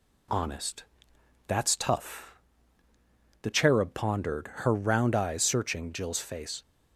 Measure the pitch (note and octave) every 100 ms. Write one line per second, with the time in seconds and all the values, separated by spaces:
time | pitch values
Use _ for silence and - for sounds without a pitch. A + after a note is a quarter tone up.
0 | _ _ _ G2+ D#2+ C#2 - - - _
1 | _ _ _ _ - G2 - - - -
2 | - - - - _ _ _ _ _ _
3 | _ _ _ _ A2 - D3+ A#2+ F#2 -
4 | G#2+ G#2 F2 D2+ - - B2+ G#2+ G2+ A2+
5 | A#2+ A2+ F#2 E2 - B2 G#2+ E2+ E2 E2+
6 | F2+ E2+ - F2 D2+ - _ _ _